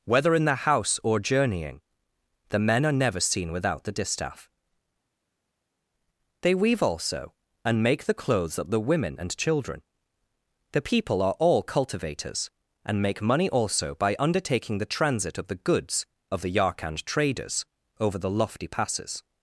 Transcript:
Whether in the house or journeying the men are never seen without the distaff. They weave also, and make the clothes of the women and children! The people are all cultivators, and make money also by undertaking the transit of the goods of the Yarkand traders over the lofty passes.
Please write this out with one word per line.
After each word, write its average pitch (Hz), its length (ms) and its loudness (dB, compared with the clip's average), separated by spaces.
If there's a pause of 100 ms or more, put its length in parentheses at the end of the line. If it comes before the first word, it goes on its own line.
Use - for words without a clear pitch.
Whether 143 280 4
in 156 120 4
the 143 100 4
house 127 480 2
or 110 160 4
journeying 101 640 0 (680)
the 104 100 0
men 113 260 4
are 151 60 2
never 127 300 0
seen 85 320 -2
without 90 320 -2
the 104 80 -6
distaff. - 560 -6 (1900)
They 180 100 4
weave 208 300 2
also, 82 500 -2 (320)
and 113 160 2
make 117 220 2
the 214 120 0
clothes 90 440 0
of 76 120 -6
the 113 100 2
women 110 400 0
and 87 160 -6
children! 151 460 -2 (920)
The 151 80 2
people 139 400 0
are 95 180 2
all 156 240 4
cultivators, - 880 -4 (380)
and 104 160 0
make 98 180 0
money 135 300 2
also 98 460 0
by 101 220 2
undertaking 143 600 0
the 107 80 -2
transit 117 500 -2
of 87 120 -8
the 92 120 -6
goods - 460 0 (260)
of 95 80 -2
the 92 100 -2
Yarkand 90 540 -2
traders - 640 -2 (340)
over 104 160 0
the 92 140 -2
lofty 107 360 -2
passes. - 580 -6 (180)